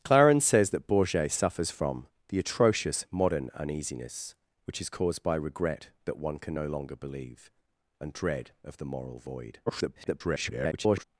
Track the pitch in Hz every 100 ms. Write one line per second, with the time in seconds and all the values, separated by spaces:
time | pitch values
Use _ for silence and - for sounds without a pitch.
0 | - 139 147 147 - 110 98 - - 101
1 | 92 87 73 - 92 - 80 - 73 64
2 | 64 _ _ 95 - - 117 104 - -
3 | - 92 92 80 62 - 73 76 73 64
4 | 62 - - - _ _ - - 85 -
5 | 90 82 85 80 76 - 85 76 - _
6 | - - 76 76 - 76 76 73 69 67
7 | 69 67 64 58 - _ _ _ _ _
8 | 76 - 90 69 60 _ - - 71 67
9 | 65 62 65 64 58 - - - - -
10 | - 76 87 78 - - 80 - 107 101
11 | -